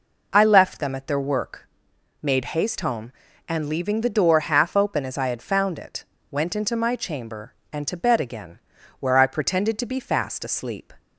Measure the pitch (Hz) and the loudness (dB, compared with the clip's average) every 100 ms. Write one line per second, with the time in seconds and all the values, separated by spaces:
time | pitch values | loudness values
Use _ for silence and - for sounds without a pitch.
0 | _ _ _ 202 214 202 185 - 139 135 | _ _ _ 4 8 6 6 -2 -6 -6
1 | - 143 139 135 - - _ _ _ _ | -2 -2 0 -2 -2 -12 _ _ _ _
2 | _ _ 143 131 131 160 220 - 160 117 | _ _ 0 0 0 -2 -2 -2 -4 -4
3 | 117 _ _ _ - 165 147 156 175 214 | -8 _ _ _ -6 -4 -2 -4 -2 -2
4 | 233 208 170 156 160 147 165 202 202 151 | 0 2 4 4 4 2 4 2 0 -2
5 | 135 135 131 120 - 196 196 143 - - | -4 -2 -2 -4 -2 0 0 -4 -10 -14
6 | - _ _ 143 170 208 208 233 226 247 | -18 _ _ -4 -4 -4 -4 -2 -2 -4
7 | - 143 113 107 110 _ _ 147 147 170 | -6 -6 -6 -10 -12 _ _ -8 -6 -2
8 | 240 226 127 113 87 87 _ _ - _ | 2 2 0 -6 -12 -16 _ _ -20 _
9 | 131 131 131 - - 185 208 220 214 254 | 2 6 6 2 -2 0 0 -2 -4 -6
10 | - 139 95 - 123 - 127 104 _ - | -2 -2 -2 -6 -8 -6 -6 -6 _ -20
11 | _ | _